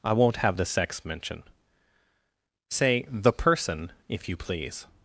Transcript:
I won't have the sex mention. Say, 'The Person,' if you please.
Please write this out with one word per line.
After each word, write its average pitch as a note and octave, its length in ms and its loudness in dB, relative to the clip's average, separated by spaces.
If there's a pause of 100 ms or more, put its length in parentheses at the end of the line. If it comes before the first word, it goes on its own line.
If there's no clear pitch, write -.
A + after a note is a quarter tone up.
I A2 100 2
won't A#2+ 240 4
have F#2+ 200 2
the F2+ 100 0
sex - 380 -2
mention. E2 400 -10 (1300)
Say, B2 400 0
'The A2+ 220 4
Person,' E2+ 600 0 (160)
if - 200 -6
you F2+ 80 -4
please. D#2+ 520 -8 (200)